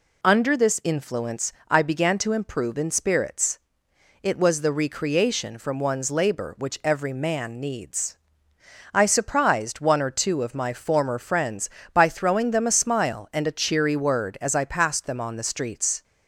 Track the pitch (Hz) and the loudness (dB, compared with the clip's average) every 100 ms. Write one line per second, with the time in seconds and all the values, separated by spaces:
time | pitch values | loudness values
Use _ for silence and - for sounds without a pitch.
0 | _ _ 185 214 240 285 226 - 175 156 | _ _ 2 4 2 2 2 2 -2 -4
1 | - 123 117 113 - - _ 156 156 156 | -4 -6 -4 -6 -8 -10 _ 2 2 2
2 | 170 196 214 220 202 - 120 127 160 - | 2 2 -2 -2 -2 -2 -2 -2 -2 -2
3 | - 170 107 - - - _ _ _ _ | 2 0 0 -2 -4 -4 _ _ _ _
4 | _ _ 196 160 175 156 151 147 151 - | _ _ -6 2 2 4 0 0 -2 -2
5 | 156 151 240 - 110 113 - 135 139 135 | 0 2 2 -2 -6 -8 -6 -2 -2 -2
6 | 135 147 196 190 82 - 135 - 151 147 | -2 0 0 0 -8 -6 -8 -2 -2 0
7 | 143 131 156 151 117 120 143 127 - - | -2 -4 -4 -4 -6 -6 -8 -8 -8 -6
8 | - - _ _ _ _ - - - 196 | -6 -8 _ _ _ _ -20 -20 -4 2
9 | 208 - - 285 262 123 110 - 151 151 | 4 2 2 2 4 2 -2 -2 2 4
10 | 135 - 196 160 120 135 123 120 - 156 | 2 -2 -2 0 -2 -2 -4 -4 0 2
11 | 135 120 - 180 135 104 - - - 175 | 2 -4 -2 0 0 -4 -8 -10 0 4
12 | 165 - 185 202 240 226 233 - 233 233 | 4 4 0 2 2 0 2 0 2 2
13 | 151 110 101 151 151 - - 156 151 147 | 0 -2 -6 -2 -2 -2 0 2 2 2
14 | 143 127 101 - 135 147 139 175 165 - | 2 0 -2 -4 -2 -2 -2 0 0 0
15 | - 123 117 113 113 - 123 101 - - | -4 -4 -6 -6 -6 -6 -6 -4 -4 -4
16 | _ _ | _ _